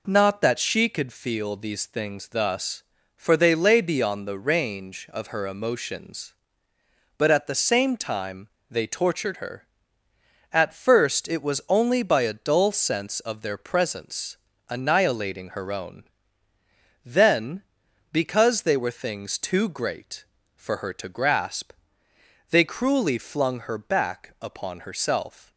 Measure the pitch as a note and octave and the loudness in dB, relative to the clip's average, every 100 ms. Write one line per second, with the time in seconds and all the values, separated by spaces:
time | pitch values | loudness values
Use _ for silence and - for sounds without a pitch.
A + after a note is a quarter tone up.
0 | - G3+ G3+ G3+ C#3 A#2+ - A3 A3+ - | 4 6 6 6 2 2 0 2 2 0
1 | C3 - B2+ A2+ G#2 G2 G#2+ G2+ - A#2 | -4 -4 -4 -2 -2 -4 -6 -6 -6 -6
2 | G#2 G2 - A2+ G#2 F#2 - - _ _ | -6 -10 -6 -2 0 -2 -6 -10 _ _
3 | _ _ - D#3+ E3+ D#3+ F#3+ A#3 F3 C#3+ | _ _ 2 4 6 4 4 4 4 0
4 | G#2+ G2+ G2+ G2 A#2 E3 B2 G2 F#2+ F#2+ | 0 0 -6 -4 0 0 -2 -6 -10 -14
5 | - A2 G#2+ A2 G2 G2 A2+ A#2+ - F2+ | -10 -10 -8 -6 -6 -4 -6 -6 -8 -10
6 | - - - _ _ _ _ _ _ _ | -10 -16 -16 _ _ _ _ _ _ _
7 | _ _ D#3 D3 - C#3 - A#3+ C4+ A#3+ | _ _ 4 4 2 -4 2 2 2 -2
8 | - G#2 F#2+ F#2+ G#2 _ _ A#2 A2+ - | -4 -4 -4 -10 -16 _ _ -4 -4 0
9 | F3+ D#3+ G#2 F2+ - F#2+ _ _ _ _ | 0 0 -6 -8 -10 -12 _ _ _ _
10 | _ _ _ _ _ E3 D#3 - - A#3 | _ _ _ _ _ 2 2 0 6 6
11 | C#3+ - - D#3+ C#3+ C#3 - G3 A#3+ B3 | 6 0 -4 -4 -2 -4 0 2 4 0
12 | F#3+ D3 A#2 A2 C#3+ D#3 G3+ - - G#2 | 2 2 2 -2 0 2 2 0 -2 -2
13 | G2+ - A2+ A2 G#2+ G#2 - F3+ F3 E2 | -4 -8 -8 -8 -8 -8 -2 0 0 -4
14 | D2+ - - - _ _ _ B2 C3 F3 | -10 -12 -12 -16 _ _ _ -6 0 2
15 | F3+ A#2 G2 F#2+ F#2 G2+ F#2+ G2+ F2 F#2 | 2 0 -6 -6 -10 -10 -6 -6 -8 -14
16 | _ _ _ _ _ _ _ _ _ _ | _ _ _ _ _ _ _ _ _ _
17 | B2+ C#3 G#3+ B2+ A2 F#3 _ _ _ _ | -4 4 6 4 -2 -10 _ _ _ _
18 | _ D#3 E3 G#3 A#3 A3+ F3 C#3+ A#2+ - | _ -2 0 4 4 4 2 2 0 -4
19 | A#2+ G#2 G2+ - - F#3 G#3+ C#3 A2+ E2 | -6 -6 -6 -8 0 0 0 -2 -4 -6
20 | - - _ _ _ _ - G#2 G2+ - | -12 -18 _ _ _ _ -6 -4 -4 -8
21 | G2 G#2 C#3 B2+ F2 - - _ _ _ | -12 -2 0 0 -2 -10 -12 _ _ _
22 | _ _ _ _ _ E3 D#3+ - B3+ C#4 | _ _ _ _ _ 2 2 0 0 2
23 | F#3 A#2+ - D3 C3 B2 - A2 - F#3+ | 2 -2 -4 -2 0 -2 -6 -8 -2 0
24 | F#2 F#2 - _ A2 - F#2+ F2 F#2+ - | 0 -4 -16 _ -12 -8 -8 -8 -10 -6
25 | - B2 - - - | 0 0 -2 -14 -20